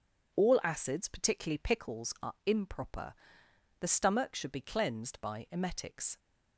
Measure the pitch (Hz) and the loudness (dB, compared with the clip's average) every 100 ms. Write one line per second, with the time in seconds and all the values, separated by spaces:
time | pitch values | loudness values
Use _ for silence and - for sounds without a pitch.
0 | _ _ _ - 214 254 170 156 - 151 | _ _ _ 4 8 8 4 -2 -2 -2
1 | - - - - - 151 - - - 113 | -4 -2 0 0 -2 -4 0 0 0 -6
2 | 117 - 123 - - 214 190 - 131 - | -6 -6 -8 -2 2 2 0 -6 -8 -6
3 | 67 - - - - _ _ _ 175 - | -8 -12 -20 -20 -20 _ _ _ -2 4
4 | 196 214 269 - 143 139 - 220 185 110 | 4 4 0 -6 -6 -8 -4 0 0 -2
5 | 120 - 107 107 - 175 180 - - - | -8 -6 -6 -6 -6 -4 -4 -4 -10 -8
6 | - - _ _ _ | -8 -8 _ _ _